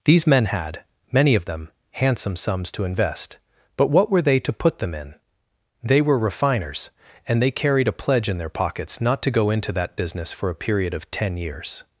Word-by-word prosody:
These 160 +2 +7
men 135 -7 +5
had, 85 -7 -5 0.3
many 135 0 +5
of 100 - -1
them, 80 -1 -9 0.2
handsome 120 -7 +1
sums 90 +1 +1
to 100 - -4
invest, 90 0 -2 0.4
but - - +3
what 195 +7 +5
were 185 -4 +3
they 140 -3 +4
to - - -3
put 165 - 0
them 85 - -5
in? 75 0 -11 0.7
They 135 +5 +4
were 150 -2 +3
refiners, 110 0 -1 0.4
and 115 - +1
they 130 +2 +3
carried 135 -2 +1
a 110 - +1
pledge 125 -5 0
in 95 -4 -3
their 80 -1 -6
pockets - - -1
not 120 +3 0
to 135 - +1
go 110 -3 +2
into 110 -1 -1
that 90 -1 -4
business 85 -1 -3
for 95 - -4
a 90 - -8
period 95 -5 -1
of 80 - -10
ten 100 -5 -2
years. 85 -5 -4
110 Hz, 205 wpm, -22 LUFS, 90-135 Hz, 0.7 s, These